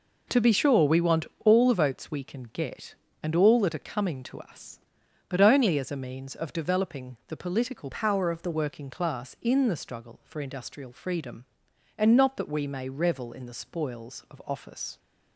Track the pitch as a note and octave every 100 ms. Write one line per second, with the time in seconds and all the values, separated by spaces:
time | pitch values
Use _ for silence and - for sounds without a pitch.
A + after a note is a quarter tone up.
0 | _ _ _ B3 A3+ G#3+ D4 A3+ D3 E3
1 | E3+ E3 - _ - A3+ B3 F#3 D3 C3
2 | - D3 C3+ C3+ A#2+ - C#3+ - - -
3 | _ _ D#3 E3 G3+ A#3+ F#3+ D3 - -
4 | G3 C3 B2+ - - - - - _ _
5 | _ _ _ F3+ G3+ C#4 A3+ D3 C3+ C#3
6 | B2+ C3 C3+ - D#3 - D3+ F#3 F#3 C3+
7 | B2+ B2 _ D#3 F3+ F#3 B3 A#3+ C#3 -
8 | A3 G3+ F3+ E3 F3+ D#3 D3 - C#3 -
9 | E3+ B2+ B2+ - A#3 C4 B3+ E3 - A#2
10 | A#2 A2+ _ D#3 C#3 C#3 - - B2+ A#2+
11 | F#3 F3+ C3 A#2 - _ _ _ _ -
12 | G#3+ A#3+ C4+ - - D3+ C#3+ C#3 C3 C3+
13 | F3 C3+ A#2+ A#2 B2 A#2+ - E3+ C#3+ A#2
14 | A2+ - _ - - C#3 - - - -
15 | _ _ _